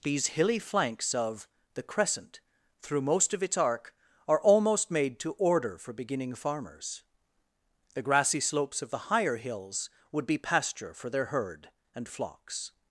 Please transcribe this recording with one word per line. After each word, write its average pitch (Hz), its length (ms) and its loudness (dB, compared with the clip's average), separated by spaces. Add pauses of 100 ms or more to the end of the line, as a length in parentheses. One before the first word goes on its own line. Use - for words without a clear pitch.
These 143 240 -2
hilly 208 320 2
flanks 139 540 -2
of 113 340 -2 (280)
the 131 80 -6
"crescent," - 560 -2 (420)
through 147 200 -2
most 160 320 2
of 190 100 -2
its 180 140 -2
arc, 123 380 0 (320)
are 156 140 4
almost 214 480 6
made 139 300 0
to 160 140 -4
order 160 440 2
for - 160 -12
beginning 127 420 -6
farmers. 127 680 -8 (880)
The 135 80 -6
grassy 139 380 2
slopes 143 420 -2
of 127 80 -10
the - 200 -6
higher 196 260 2
hills 107 540 -8 (220)
would 147 140 -2
be 151 120 0
pasture - 560 -2
for - 160 -10
their 135 160 0
herd 92 440 -4 (240)
and 120 140 -8
flocks. - 640 -10 (180)